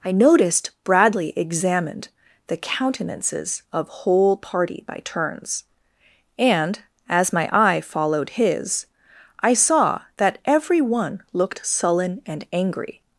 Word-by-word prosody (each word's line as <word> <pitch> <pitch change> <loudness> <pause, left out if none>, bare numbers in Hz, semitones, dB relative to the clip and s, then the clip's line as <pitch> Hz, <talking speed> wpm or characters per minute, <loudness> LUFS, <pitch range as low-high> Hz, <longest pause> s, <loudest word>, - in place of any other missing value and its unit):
I 185 - -4
noticed 210 - +5
Bradley 190 -1 +3
examined 170 -1 -2 0.4
the - - -4
countenances 260 0 -3
of - - -4
whole 195 +1 +2
party 180 -3 -4
by - - -11
turns, - - -5 0.7
and, 205 -7 +2 0.3
as 180 +1 +2
my 170 -2 0
eye 205 -4 +4
followed 155 -2 -2
his, 235 -1 -1 0.6
I 235 +2 +4
saw 300 +7 +4 0.2
that - - +1
every 310 +4 +3
one 230 -5 -2
looked 180 +1 -3
sullen 180 +5 0
and 155 - -10
angry. 180 0 -4
185 Hz, 120 wpm, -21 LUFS, 175-235 Hz, 0.7 s, noticed